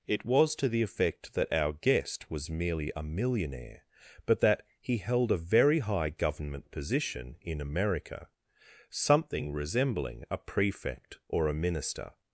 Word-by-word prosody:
It 105 -1 -1
was 135 +6 +5
to 135 - +1
the 115 -2 +1
effect 110 - -1
that - - 0
our 75 -2 +2
guest 75 - +1
was 75 -1 -5
merely 80 -2 -2
a 80 - -5
millionaire, 80 - -3 0.4
but - - +4
that - - +4 0.2
he 120 -2 -1
held 120 +4 +1
a - - +5
very 115 - +5
high 100 - 0
government 75 -2 -4
position 65 -3 -3
in 80 -3 -5
America, 85 +5 -2 0.6
something 145 - +2
resembling 105 - -1
a - - -2
prefect 100 0 -3
or 80 -2 +1
a 75 - 0
minister. 80 -1 -2
85 Hz, 145 wpm, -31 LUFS, 75-115 Hz, 0.6 s, was